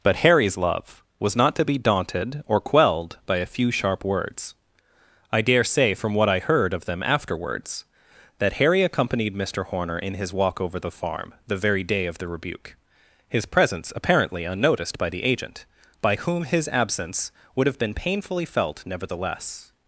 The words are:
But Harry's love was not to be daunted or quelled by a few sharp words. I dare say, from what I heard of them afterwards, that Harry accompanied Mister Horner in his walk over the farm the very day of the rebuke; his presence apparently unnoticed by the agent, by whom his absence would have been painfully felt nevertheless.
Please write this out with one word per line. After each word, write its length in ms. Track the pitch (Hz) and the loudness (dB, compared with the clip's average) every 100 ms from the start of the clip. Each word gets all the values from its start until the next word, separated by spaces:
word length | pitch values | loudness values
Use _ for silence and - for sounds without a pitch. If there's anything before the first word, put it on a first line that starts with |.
But 140 | 202 - | 2 4
Harry's 400 | 165 170 104 92 | 6 6 4 0
love 460 | 90 85 - - _ _ | 0 -2 -6 -20 _ _
was 160 | 101 | -2
not 200 | 120 139 | 2 2
to 100 | - | 2
be 120 | 151 139 | 0 2
daunted 680 | 117 104 107 104 113 143 - | 2 2 0 -4 -4 -6 0
or 120 | 107 | 0
quelled 580 | - 143 143 82 85 - - | 4 6 6 2 -6 -14 -2
by 100 | 92 | -2
a 80 | |
few 240 | 92 - 120 | -2 0 0
sharp 340 | - 98 92 | 2 0 0
words. 520 | 95 95 - - - - _ _ _ _ _ _ _ | 0 -2 -2 -8 -14 -18 _ _ _ _ _ _ _
I 100 | 110 | 0
dare 220 | 113 123 | 4 4
say, 300 | 113 - 120 | 4 2 2
from 220 | 95 107 | 2 0
what 140 | 104 104 | 2 4
I 100 | 92 | 2
heard 340 | - 160 92 | 2 2 2
of 120 | 87 | -2
them 180 | - 87 | -4 -4
afterwards, 800 | 98 143 - 82 78 53 - - - _ _ - - _ | 0 -2 -2 -6 -4 -8 -8 -14 -16 _ _ -20 -20 _
that 140 | 101 | -2
Harry 280 | - 143 190 | 2 4 4
accompanied 540 | 185 - 120 120 107 | 2 0 0 0 -2
Mister 300 | 98 95 - | -4 -4 -4
Horner 340 | 95 92 87 85 | -4 -4 -2 -4
in 160 | 98 | -6
his 180 | 95 92 | -6 -4
walk 260 | 95 95 - | 0 0 0
over 200 | 92 90 | -4 -4
the 100 | 87 | -8
farm 460 | - 85 78 85 - - | -6 -6 -6 -10 -16 -6
the 100 | 98 | 0
very 260 | 104 98 | 2 0
day 240 | 90 101 90 | 0 -2 -2
of 100 | 82 | -6
the 100 | 87 | -8
rebuke; 480 | 85 87 - - - _ _ _ _ _ | -8 -10 -12 -16 -20 _ _ _ _ _
his 160 | 117 | -4
presence 480 | - - 165 87 - | 2 2 4 0 -8
apparently 480 | - - 180 101 87 | -6 2 2 2 -2
unnoticed 540 | 85 92 143 139 85 - | -4 0 2 2 -4 -4
by 140 | 87 | -4
the 120 | - | -2
agent, 440 | 127 123 - - - _ _ _ | -2 -2 -4 -14 -20 _ _ _
by 140 | 104 | 0
whom 300 | 104 - 175 | 0 -2 -4
his 220 | 151 175 156 | 0 -2 0
absence 640 | 127 110 - 85 - - _ _ | 0 0 -2 -6 -6 -8 _ _
would 120 | - 135 | 0 0
have 100 | - | 0
been 160 | 113 | -2
painfully 540 | 107 175 202 - 180 | -2 -2 -4 -4 -6
felt 400 | 165 - 85 - | -2 -2 -2 -4
nevertheless. 880 | - 90 92 87 90 - - - - _ | -8 -8 -6 -4 -4 -6 -10 -14 -18 _